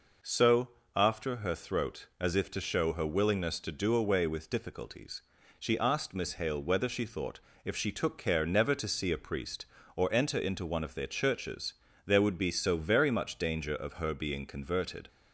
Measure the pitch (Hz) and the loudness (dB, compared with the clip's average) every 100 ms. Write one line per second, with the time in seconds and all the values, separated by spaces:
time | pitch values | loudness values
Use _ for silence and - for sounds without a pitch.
0 | _ _ - - 120 120 123 - _ 95 | _ _ -8 4 8 8 4 -12 _ 4
1 | 104 113 135 120 101 80 - 90 69 - | 4 4 -6 -4 -2 -4 0 0 0 -4
2 | - _ 90 92 92 95 - 95 82 78 | -20 _ 2 2 0 -4 -2 2 2 2
3 | 78 85 107 101 85 - - 71 104 117 | 0 2 2 2 -2 -4 -8 -2 2 2
4 | 104 95 82 78 - 117 - - 57 - | 4 2 2 0 -4 -6 -4 -10 -12 -12
5 | - - _ _ - _ - 113 120 151 | -14 -16 _ _ -20 _ -2 0 2 0
6 | - 95 87 - 82 73 73 95 123 - | -4 -4 -4 -2 -2 -2 2 2 2 -2
7 | 110 - 65 - _ - - - 104 - | -6 -4 -6 -8 _ -10 -8 -4 -4 -2
8 | - - - 82 78 98 117 139 104 - | -4 -2 0 2 4 4 2 0 -2 -2
9 | 95 78 - 76 60 - - - - - | -2 -2 -2 -6 -6 -12 -14 -18 -12 -2
10 | 90 113 143 - 92 92 85 82 78 - | 2 2 0 -2 -2 -2 -2 -2 -4 -6
11 | 69 - 139 123 - - - - _ _ | -6 -2 0 -2 -6 -8 -10 -12 _ _
12 | - 101 104 87 90 - 98 82 78 113 | 2 4 4 2 0 0 0 0 2 2
13 | 147 110 - - 82 80 76 71 73 - | 4 0 -2 -4 -2 -2 -4 -4 -6 -4
14 | 80 71 76 69 69 69 69 90 85 - | -4 -2 -4 -4 -6 -10 -2 -2 -2 -8
15 | - _ _ | -16 _ _